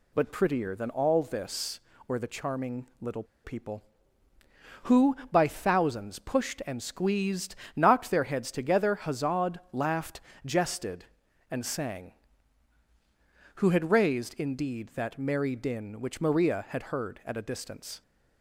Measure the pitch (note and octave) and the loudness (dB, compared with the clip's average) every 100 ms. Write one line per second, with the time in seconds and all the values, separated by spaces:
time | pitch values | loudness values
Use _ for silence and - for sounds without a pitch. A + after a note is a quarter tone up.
0 | _ - C#3+ - F#3 C3+ G2 G2 A#2 B2+ | _ -2 -2 0 2 2 -2 -4 -4 0
1 | D3 E3 B2+ A#2+ F#2+ - - - _ _ | 4 4 2 -4 -4 -6 -6 -8 _ _
2 | - B2+ A#2 - C#3+ C3 B2+ B2 B2+ _ | -6 -4 -4 -6 -4 -4 -4 -6 -10 _
3 | A#2+ A2+ A2 _ - A#2 - G#2+ _ _ | -6 -6 -10 _ -10 -10 -8 -10 _ _
4 | _ _ _ _ _ _ - - - B3 | _ _ _ _ _ _ -20 -16 4 6
5 | C#4 C4 - E3+ D3+ - G3 F#3 D#3+ A#2 | 6 2 2 4 4 2 2 4 2 0
6 | G2+ F#2+ - C4+ - - - B2 - - | -8 -12 -2 0 0 -8 -8 -6 -8 -2
7 | F#3+ G3+ G3 F#3 - - - - E3 B3+ | 0 0 0 -2 -6 -12 -10 4 6 6
8 | - E3+ C3+ C3+ A#2 - C3 F#3+ G#3 G3+ | 4 0 2 -4 -4 -6 2 2 4 0
9 | D#3+ B2+ D3 F3+ F3+ F3 _ B2 D3 E3 | -4 -2 0 0 -2 -4 _ -2 2 0
10 | D#3+ - - - C3+ F3 F3 - G#2 F2+ | -2 -14 -20 -14 0 0 2 -2 -6 -8
11 | - _ _ _ _ B2+ A#2 - C3+ F#2+ | -14 _ _ _ _ -6 -4 -4 -4 -6
12 | F2 _ _ _ _ _ _ _ _ _ | -12 _ _ _ _ _ _ _ _ _
13 | _ _ _ _ - - G3 E3+ D#3+ A3 | _ _ _ _ -20 0 4 4 4 4
14 | F#3 B2+ A#2+ - C#3+ C3 C#3+ A#2 G#2 - | 6 2 -2 -4 -4 -2 -4 -4 -8 -6
15 | A#2 - C3+ C#3+ C#3 B2 C3+ A#2 G#2+ A2 | -6 -4 -2 0 0 -2 -4 -4 -6 -8
16 | B2+ - D#3+ D3+ E3+ G2+ - C3 - C#3+ | -8 -2 2 4 4 2 -4 -8 -4 -4
17 | G#2+ - - A2+ G#2 B2 - G#2 - - | -4 -8 -8 -8 -6 -8 -10 -14 -14 -16
18 | _ _ _ _ | _ _ _ _